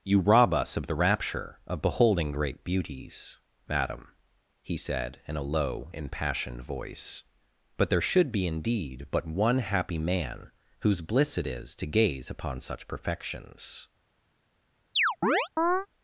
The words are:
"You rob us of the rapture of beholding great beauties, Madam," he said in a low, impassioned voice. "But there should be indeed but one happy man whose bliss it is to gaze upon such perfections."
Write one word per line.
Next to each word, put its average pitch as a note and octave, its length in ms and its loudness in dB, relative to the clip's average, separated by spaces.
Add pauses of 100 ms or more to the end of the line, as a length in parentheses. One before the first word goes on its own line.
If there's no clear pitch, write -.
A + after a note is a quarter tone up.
"You G2 160 4
rob G#2 320 6
us C#2+ 260 2
of D2+ 100 -2
the D#2+ 80 0
rapture - 720 0
of E2 160 -4
beholding F2 480 4
great C#2+ 320 -2
beauties, C#2+ 760 -4 (320)
Madam," C2+ 380 -2 (540)
he F2 140 -4
said C2+ 520 -4
in D#2 100 -4
a D2 60 -4
low, C#2+ 500 -2
impassioned C2+ 720 -6
voice. - 600 -8 (540)
"But G2+ 140 2
there F2 100 4
should E3 300 4
be G2 160 0
indeed D#2+ 640 -2
but D#2+ 160 0
one G#2+ 320 2
happy F#2 400 -2
man D#2 500 -2 (300)
whose G2 220 2
bliss A#2+ 360 2
it E2 80 -2
is A#1+ 300 -4
to - 100 -4
gaze D2+ 460 2
upon C2 300 -6
such - 260 -8
perfections." - 1000 -6 (2250)